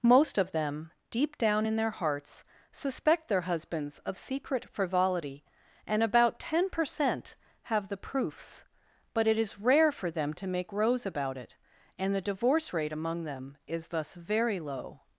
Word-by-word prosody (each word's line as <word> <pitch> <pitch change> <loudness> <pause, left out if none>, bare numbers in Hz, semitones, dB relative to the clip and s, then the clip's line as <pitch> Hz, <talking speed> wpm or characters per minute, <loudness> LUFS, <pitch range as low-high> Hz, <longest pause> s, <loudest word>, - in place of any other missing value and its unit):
Most 255 +4 +7
of 190 -1 +2
them, 155 0 -3 0.2
deep 295 +5 0
down 215 -1 +3
in 220 0 +1
their 220 0 +2
hearts, 150 -7 -3 0.3
suspect 310 +4 +1
their 190 -4 +2
husbands 160 -4 -3
of - - -5
secret 265 +1 -4
frivolity, 180 -7 0 0.4
and 215 +1 +1
about 235 +1 +5
ten 340 +3 +1
per 325 -2 0
cent. 285 0 -1 0.3
have 210 -4 0
the 200 - -5
proofs, 270 +6 -4 0.5
but 225 -1 +2
it 220 0 +5
is 220 -2 -1
rare 295 +7 +6
for 185 -11 -4
them 155 -2 -2
to 190 +3 -7
make 180 +2 -3
rows 225 +3 +2
about 140 -7 -2
it, 125 -3 -12 0.4
and 195 +1 0
the 195 - 0
divorce 245 - +1
rate 155 -3 -1
among 165 +2 -3
them 140 -1 -8
is 165 +1 -5
thus 160 -1 -3
very 210 +3 0
low. 140 -5 -7
195 Hz, 170 wpm, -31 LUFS, 160-235 Hz, 0.5 s, Most